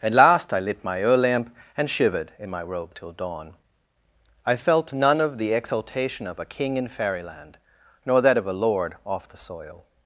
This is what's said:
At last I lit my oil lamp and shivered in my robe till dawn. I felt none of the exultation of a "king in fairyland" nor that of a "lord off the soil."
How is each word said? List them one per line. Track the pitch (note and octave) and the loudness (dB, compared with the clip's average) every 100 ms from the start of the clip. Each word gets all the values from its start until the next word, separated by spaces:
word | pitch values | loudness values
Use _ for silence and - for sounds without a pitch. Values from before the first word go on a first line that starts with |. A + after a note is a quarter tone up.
At | A2 | 4
last | A#2 D3 A#2 - | 8 8 6 0
I | G2 | -2
lit | F#2+ G2 | -2 -4
my | F#2+ F#2 | -4 0
oil | G#2 B2+ | 2 4
lamp | B2+ B2 A#2 - - - | 4 2 -2 -14 -12 -4
and | D3 | -4
shivered | - A#2 F2 D#2 - | 2 2 0 -6 -12
in | G2 | -10
my | F2+ | -8
robe | E2+ F2+ E2+ | -6 -8 -8
till | - F2 | -14 -16
dawn. | E2 F#2 D#2+ D#2+ F2 _ _ _ _ _ _ _ _ | -8 -8 -8 -12 -18 _ _ _ _ _ _ _ _
I | - | -4
felt | B2 - E3 D#3+ | 0 2 0 0
none | C3+ C#3 D3+ | 2 2 4
of | D#3 B2 | 0 -2
the | G#2+ | 0
exultation | A2+ - A2+ - C3 C3 - | 0 0 -6 -4 -6 -4 -6
of | G2 F2 | -10 -10
a | |
"king | E2+ - C3+ C3 | -12 -6 -4 -4
in | B2 | -6
fairyland" | - G#2 F#2 F2 D#2 D2+ - _ _ _ _ | -4 -4 -4 -8 -16 -20 -20 _ _ _ _
nor | - B2+ | 2 4
that | C3 A#2 | 6 4
of | G2 | 0
a | |
"lord | F#2+ A2+ G2 E2+ - | -2 0 0 -4 -8
off | G2 F#2+ - | -8 -8 -8
the | - | -20
soil." | - E2+ D#2 F2 _ _ | -14 -14 -14 -18 _ _